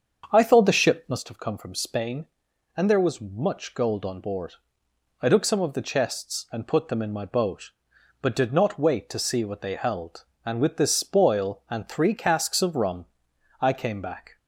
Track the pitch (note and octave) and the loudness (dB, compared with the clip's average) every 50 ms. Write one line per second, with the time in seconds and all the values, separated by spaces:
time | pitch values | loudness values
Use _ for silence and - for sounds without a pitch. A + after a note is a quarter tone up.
0 | _ _ _ _ - - - G#3+ A#3 - B3 A#3 G#3 G3 - - - E3 - - | _ _ _ _ -6 4 4 4 6 8 8 8 8 8 4 4 4 4 2 2
1 | - - C3 - - - A#2+ - - A#2 G#2+ - - F#2 F#2 - - - - A#2 | -4 -6 -6 -6 -6 -12 -16 -8 -8 -8 -8 -8 -12 -10 -8 -8 -8 -4 -4 -4
2 | A2+ A#2+ B2 C#3+ E3+ _ _ _ _ _ _ _ _ _ _ - F3+ G#3 G#3+ G3 | -4 -4 -6 -8 -10 _ _ _ _ _ _ _ _ _ _ -2 2 2 4 4
3 | F#3 E3 C3 - A2 F#2+ G2 G#2+ C#3+ G3 F#3 - - - _ - B2 A2+ G#2+ G2+ | 4 2 0 -4 -12 -10 -6 -4 -2 -2 -2 -4 -10 -12 _ -2 0 0 0 -2
4 | - F#2+ F#2 F#2 - G#2 G2 F#2+ F2 - - _ _ _ _ _ _ _ _ _ | -4 -6 -8 -6 -6 -6 -6 -6 -6 -10 -14 _ _ _ _ _ _ _ _ _
5 | _ _ _ _ - B2+ E3+ G#3+ - - A3 G3 F#3 D3+ C3+ C3 A#2 - - C#3 | _ _ _ _ 2 4 4 4 4 0 0 0 -2 -2 -2 -6 -6 -2 0 0
6 | A#2+ - - - - _ - - - _ - A#2 A2+ - - A#2 - - B2 A2+ | 0 0 -4 -12 -10 _ -10 -10 -8 _ -10 -10 -4 0 0 0 0 0 -4 -4
7 | A2 G#2+ G#2 G#2 G2+ G2 - B2 A2+ G2 E2 - - - _ _ _ _ _ _ | -4 -4 -6 -8 -8 -2 0 0 0 0 -2 -8 -16 -20 _ _ _ _ _ _
8 | _ _ _ _ - C3 A2+ - C3 G#2+ C3 E3 G#3 G3+ - - C#3 E3 C#3 G2+ | _ _ _ _ -4 -2 0 0 0 2 2 2 2 2 0 0 2 2 2 0
9 | - _ - A2 - - - B2 A2 G2+ G2+ - - G2 F#2+ - - B2 G#2+ F2 | -4 _ -8 -6 -4 -2 -2 -2 -2 -4 -6 -8 -6 -8 -6 -2 -2 -4 -4 -4
10 | E2 E2+ _ - _ _ _ _ _ A2+ A2+ A#2 C3 D#3+ D#3+ - D3+ C3 - - | -8 -12 _ -20 _ _ _ _ _ -6 -2 0 0 0 2 0 0 0 0 -2
11 | - _ - G3 F#3+ C#3 G#2+ G2+ G2 G2 G2+ - _ _ A#2 A2+ F#2+ - - - | -4 _ 2 4 4 6 4 2 0 -2 -6 -8 _ _ -8 -8 -8 -8 -2 0
12 | D#3 - G#3+ - - F3+ E3 D3+ - - - - F#3+ F3+ D#3+ C3 G#2+ F#2 F2+ F2+ | 0 0 0 0 0 0 2 2 0 -4 -2 -2 -2 0 0 0 0 0 -2 -6
13 | F2 _ _ _ _ _ _ _ _ _ _ _ B2+ C3 C3 - - A#2+ G#2+ G2+ | -12 _ _ _ _ _ _ _ _ _ _ _ 0 0 0 0 -4 -6 -6 -6
14 | F#2+ - - - _ - - _ _ | -8 -10 -10 -12 _ -20 -20 _ _